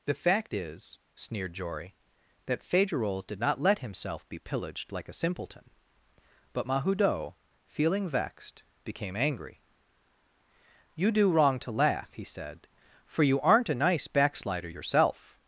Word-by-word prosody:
'The 145 - +1
fact 190 +5 +1
is,' 85 -6 -6 0.2
sneered 95 -6 -4
Jory, 85 0 -7 0.5
'that - - -2
Fagerolles 115 - +1
did 105 -2 -8
not 120 +3 +1
let 200 +7 +4
himself 105 -8 -5
be - - -10
pillaged - - -6
like - - -7
a - - -12
simpleton.' 170 +1 -4 0.8
But - - -2
Mahoudeau, 190 - +1 0.3
feeling 180 +5 0
vexed, 130 -5 -5 0.2
became 95 -2 -7
angry. 135 +3 -2 1.3
'You 195 +7 +2
do 205 -3 +5
wrong 145 -5 +5
to 125 - -7
laugh,' 110 - +1
he - - -10
said, - - -9 0.4
'for 155 - +1
you 135 -1 +4
aren't 230 +1 +6
a 150 - +2
nice 155 +5 +2
backslider 100 - +1
yourself. 85 +1 +1
140 Hz, 140 wpm, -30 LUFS, -, 1.3 s, aren't